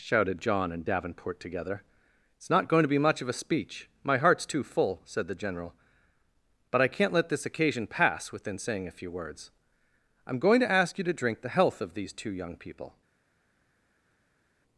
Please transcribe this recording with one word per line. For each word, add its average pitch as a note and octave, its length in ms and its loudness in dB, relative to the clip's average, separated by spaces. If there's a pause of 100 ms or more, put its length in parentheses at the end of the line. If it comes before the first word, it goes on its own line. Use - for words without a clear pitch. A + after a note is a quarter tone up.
shouted F#2+ 400 2
John G2 300 0
and E2 140 -8
Davenport F2+ 560 -4
together." F2 440 -6 (540)
It's - 120 -20
not E3+ 200 2
going D#3+ 140 6
to C#3 120 2
be - 20 4
much D3+ 240 2
of B2+ 60 -4
a A#2+ 60 -2
speech: - 560 -6 (120)
my C3+ 160 0
heart's D#3+ 280 4
too C#3 180 -4
full," G#2 400 0
said F2+ 240 -4
the F#2+ 80 -6
General:" F2 400 -6 (960)
but B2+ 100 4
I C3 60 6
can't G3 240 0
let E3+ 160 2
this - 180 -4
occasion B2+ 400 -2
pass - 460 0
within G2+ 260 -8
saying F#2+ 300 -6
a F2 40 -10
few F2+ 200 -10
words. D#2+ 400 -10 (760)
I'm B2+ 140 -4
going A3 220 6
to A3+ 100 0
ask F#3 260 2
you G3 60 -4
to E3+ 100 -2
drink A#2 280 -2
the B2 120 -8
health E3+ 280 4
of F2+ 140 -8
these G2 180 -8
two - 180 -8
young F2 240 -8
people. - 420 -14 (1800)